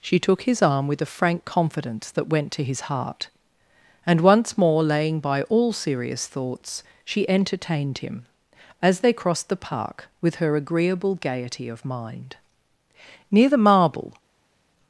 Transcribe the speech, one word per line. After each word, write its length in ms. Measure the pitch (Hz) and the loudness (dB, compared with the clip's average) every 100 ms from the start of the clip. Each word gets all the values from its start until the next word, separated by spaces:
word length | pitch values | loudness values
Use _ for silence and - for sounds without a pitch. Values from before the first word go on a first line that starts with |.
She 160 | - 180 | 2 2
took 220 | - 190 | 2 0
his 220 | - 240 | 0 2
arm 240 | 165 139 143 | 2 2 -2
with 120 | 147 | -2
a 100 | 151 | -4
frank 320 | - 175 170 | 0 0 0
confidence 640 | - - 165 - 123 110 - | -2 0 0 -2 -8 -10 -6
that 220 | - - | -6 -2
went 200 | 156 143 | -2 -2
to 100 | - | -6
his 180 | 131 131 | -4 -6
heart; 480 | - 135 - - - _ _ _ _ _ _ _ | -6 -6 -6 -10 -14 _ _ _ _ _ _ _
and 160 | - 165 | 0 6
once 380 | 180 214 226 - | 6 6 2 2
more 240 | 170 156 | 2 4
laying 380 | 156 151 156 160 | 2 0 0 -2
by 240 | 143 139 | 0 -2
all 300 | 139 220 240 | 2 2 0
serious 520 | 208 - 131 123 127 | -2 -4 -4 -4 -8
thoughts, 560 | - 139 127 123 - - - _ | -8 -6 -6 -8 -12 -14 -16 _
she 240 | - 214 190 | -6 -4 0
entertained 720 | 190 190 185 - 156 143 131 | 0 0 -4 -4 -4 -4 -6
him, 260 | 135 123 120 _ _ _ - _ | -8 -12 -14 _ _ _ -20 _
as 200 | 175 180 | 2 4
they 120 | 247 | 2
crossed 360 | 233 180 160 - | 2 -2 -2 -4
the 80 | 190 | -8
park, 520 | - 127 - - - _ | -6 -6 -6 -10 -20 _
with 180 | 170 - | -2 0
her 180 | 160 | 0
agreeable 580 | 151 139 170 175 185 196 | 0 0 0 0 0 -2
gaiety 540 | 190 143 127 123 - 123 | -2 -4 -6 -8 -10 -10
of 180 | 113 | -8
mind. 520 | 135 123 113 120 127 - _ _ _ _ _ _ - - _ | -8 -8 -8 -12 -16 -20 _ _ _ _ _ _ -20 -20 _
Near 200 | 202 262 | 4 6
the 120 | 269 | 6
Marble 540 | 208 196 165 - - _ _ _ _ _ _ _ | 6 6 4 0 -12 _ _ _ _ _ _ _